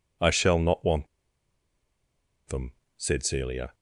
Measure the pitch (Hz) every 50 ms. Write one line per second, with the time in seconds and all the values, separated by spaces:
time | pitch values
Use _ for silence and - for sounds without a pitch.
0 | _ _ _ _ 87 82 - - - 95 87 85 82 85 90 - - 87 82 73
1 | - _ _ _ _ _ _ _ _ _ _ _ _ _ _ _ _ _ _ _
2 | _ _ _ _ _ _ _ _ _ - 76 67 64 60 _ _ _ _ _ _
3 | - - - 69 - - - 67 65 64 64 64 62 62 _ _